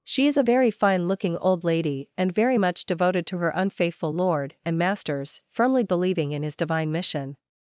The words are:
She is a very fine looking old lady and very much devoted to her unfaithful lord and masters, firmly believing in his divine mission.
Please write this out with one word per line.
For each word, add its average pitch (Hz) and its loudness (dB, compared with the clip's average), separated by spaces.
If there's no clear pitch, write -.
She - 0
is 294 2
a 285 4
very 240 4
fine 185 2
looking 185 -2
old 180 0
lady 160 0
and 185 0
very 240 2
much 185 0
devoted 180 0
to 180 -6
her 170 0
unfaithful 170 -2
lord 160 0
and 165 -2
masters, 165 -2
firmly 254 2
believing 175 0
in 147 -4
his 151 -4
divine 160 -2
mission. 147 -4